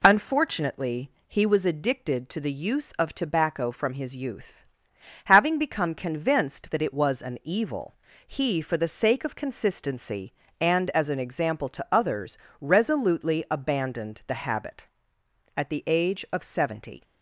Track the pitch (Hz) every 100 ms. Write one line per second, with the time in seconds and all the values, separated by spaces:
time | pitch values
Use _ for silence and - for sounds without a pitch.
0 | 196 208 - 269 311 - 147 - 131 120
1 | 139 _ _ 202 208 202 180 151 196 262
2 | - 127 127 156 143 139 175 277 - -
3 | 160 - 156 160 156 - 123 - 135 135
4 | 131 131 127 95 - - _ _ _ _
5 | - - - 196 269 320 302 - 170 160
6 | 175 156 180 285 143 - - 151 156 139
7 | 147 131 127 123 - 202 196 101 - _
8 | _ - _ - 269 170 151 160 165 -
9 | 220 269 285 - 277 - 208 - 143 127
10 | - 104 92 _ _ _ 165 180 185 165
11 | 147 139 123 - 165 160 131 - - 202
12 | 190 104 101 - - _ 143 190 233 302
13 | 214 170 160 160 - 151 135 143 131 120
14 | 107 104 - 117 - 110 - - - _
15 | _ _ _ _ _ - 143 147 - 165
16 | 175 190 - 170 - - 139 104 - 62
17 | _ _